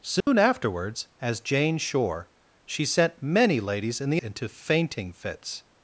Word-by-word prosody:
Soon 230 +7 +1
afterwards, 115 - +2
as 120 -2 -3
Jane 140 +6 +2
Shore, 155 - -2 0.3
she 150 - -2
sent 170 +2 +2
many 170 - +4
ladies 105 +3 -3
in 140 0 -3
the 160 +4 +2
into 110 - -5
fainting 135 - -1
fits. - - -9
140 Hz, 145 wpm, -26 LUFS, 110-165 Hz, 0.3 s, many